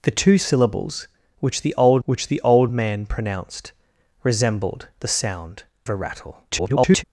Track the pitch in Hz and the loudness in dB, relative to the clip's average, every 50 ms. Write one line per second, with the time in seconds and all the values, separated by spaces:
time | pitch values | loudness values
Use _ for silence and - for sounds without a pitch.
0 | - 151 - - - 190 202 185 - - 147 127 123 110 104 98 98 - - - | -2 -2 -2 2 4 4 4 4 4 2 2 2 2 2 0 -4 -8 -8 -10 -12
1 | - _ _ _ _ _ _ _ - 131 - - - 147 - - 127 123 131 131 | -14 _ _ _ _ _ _ _ -4 -4 -4 -2 -4 -4 0 4 4 4 4 4
2 | - - 127 - - - 143 143 - 120 120 123 127 117 120 120 113 107 104 101 | 2 0 -2 -2 -2 -4 -4 0 2 4 6 6 4 2 0 -2 -2 -2 -4 -4
3 | 104 104 - - 110 104 98 92 - _ - - - - _ _ _ _ _ _ | -4 -6 -6 -4 -4 -4 -6 -6 -8 _ -16 -18 -18 -20 _ _ _ _ _ _
4 | _ _ _ _ _ 131 117 104 120 113 107 104 101 92 - - - - _ _ | _ _ _ _ _ -2 0 2 0 0 0 -2 -4 -6 -6 -8 -16 -20 _ _
5 | - - - - - 107 92 85 82 82 90 - - _ _ _ _ - 104 95 | -6 -6 -4 -4 -4 -4 -6 -8 -12 -14 -16 -18 -20 _ _ _ _ -6 -6 -4
6 | 90 - - - - - - _ _ _ - - 90 95 - 131 127 - 190 - | -6 -8 -10 -12 -16 -18 -20 _ _ _ -6 -6 -2 0 2 2 4 4 4 2
7 | - _ | 4 _